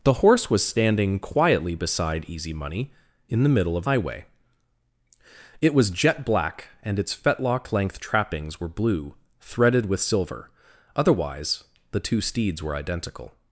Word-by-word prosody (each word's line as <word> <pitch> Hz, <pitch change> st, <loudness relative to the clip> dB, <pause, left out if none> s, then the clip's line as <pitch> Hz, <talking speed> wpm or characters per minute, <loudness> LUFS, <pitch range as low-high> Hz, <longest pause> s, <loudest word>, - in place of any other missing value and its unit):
The 135 Hz, -, +6 dB
horse 225 Hz, -, +6 dB
was 105 Hz, -3 st, +3 dB
standing 105 Hz, -3 st, +2 dB
quietly 85 Hz, -2 st, +2 dB
beside 80 Hz, -2 st, -2 dB
Easy 80 Hz, -1 st, -8 dB
Money 80 Hz, -, -7 dB, 0.4 s
in 115 Hz, +3 st, +2 dB
the 145 Hz, 0 st, +5 dB
middle 85 Hz, -8 st, +1 dB
of 85 Hz, -, -6 dB
highway. 130 Hz, -9 st, -1 dB, 1.4 s
It 155 Hz, -1 st, +4 dB
was 125 Hz, -8 st, +5 dB
jet 150 Hz, -, +2 dB
black 110 Hz, -3 st, -1 dB
and 100 Hz, -1 st, -3 dB
its 100 Hz, -, -2 dB
fetlock 130 Hz, -3 st, 0 dB
length 100 Hz, -5 st, -2 dB
trappings 75 Hz, 0 st, -2 dB
were 85 Hz, -, -6 dB
blue, 85 Hz, -6 st, -2 dB, 0.3 s
threaded 120 Hz, 0 st, +3 dB
with 95 Hz, -1 st, -2 dB
silver; 95 Hz, -3 st, -1 dB, 0.5 s
otherwise, 70 Hz, +2 st, +1 dB, 0.3 s
the -, -, -1 dB
two 115 Hz, -, -1 dB
steeds 100 Hz, -9 st, -2 dB
were 75 Hz, -2 st, -4 dB
identical. 85 Hz, +4 st, -8 dB
100 Hz, 145 wpm, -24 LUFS, 85-120 Hz, 1.4 s, The